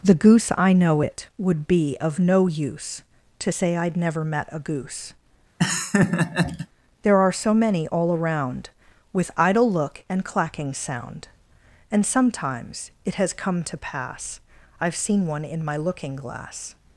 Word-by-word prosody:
THE 200 +1 +8
GOOSE 215 +7 +7
I 185 +1 +6
know 165 -5 +5
it - - -4
would 180 -7 -1
be 160 -7 +2
of 160 +2 -3
no 185 +1 +5
use 155 -7 -5 0.4
To - - -1
say 175 -1 0
I'd 170 0 -2
never 165 -2 -1
met 150 -1 -3
a 160 - -7
Goose. 145 -3 -8 1.9
There 200 -2 +6
are 190 -1 +5
so 215 +3 +1
many 215 -8 +2
all 170 0 0
around, 160 -6 -2 0.4
With 180 -3 -1
idle 210 +8 +5
look 150 -6 -3
and 190 0 -2
clacking 160 -9 -3
sound. - - -8 0.6
And 210 -1 +2
sometimes 215 - -1
it 195 - -4
has 190 -2 0
come 180 -3 -3
to - - -8
pass - - -8 0.4
I've 170 -1 -1
seen 205 -2 +1
one 150 -1 -4
in 160 +2 -7
my 150 0 -3
looking 155 -3 -5
glass. 135 - -11
170 Hz, 150 wpm, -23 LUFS, 155-190 Hz, 1.9 s, THE